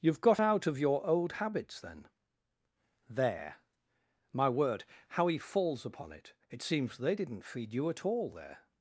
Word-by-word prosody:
You've 165 -3 +3
got 220 -2 +7
out 215 -3 +4
of 155 -5 0
your 140 -1 +2
old 175 +2 +2
habits 215 -2 -4
then? - - -15 1.0
There! - - -1 0.7
My 135 +2 +3
word, 135 +3 +1 0.2
how 170 0 +2
he 165 -2 +2
falls 165 - -1
upon - - -11
it; - - -19 0.2
it - - -13
seems 140 -8 -1
they 130 +10 +1
didn't 180 - -5
feed 115 0 -9
you 140 +6 0
at 165 - -6
all 225 +4 0
there." - - -16
160 Hz, 170 wpm, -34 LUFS, 135-190 Hz, 1.0 s, got